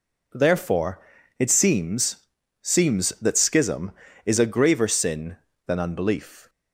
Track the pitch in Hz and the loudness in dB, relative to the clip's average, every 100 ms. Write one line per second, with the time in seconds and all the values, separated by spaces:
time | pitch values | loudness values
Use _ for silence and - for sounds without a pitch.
0 | _ _ _ 131 147 170 - 90 80 95 | _ _ _ 0 2 2 0 -2 -2 -6
1 | - _ _ _ 127 - 202 120 82 113 | -18 _ _ _ 0 2 4 2 -2 -4
2 | - - _ _ _ _ - - 170 98 | -4 -6 _ _ _ _ -2 2 2 0
3 | 90 - 110 - - 156 117 73 90 - | -2 -2 -2 0 2 2 0 -4 -8 -14
4 | - - - 110 113 104 147 143 110 - | -20 -8 -2 2 2 2 2 2 0 0
5 | 87 78 80 92 _ _ - 90 87 85 | -2 -4 -10 -14 _ _ -6 -4 -4 -2
6 | 98 98 - - _ _ _ | -2 -2 -6 -20 _ _ _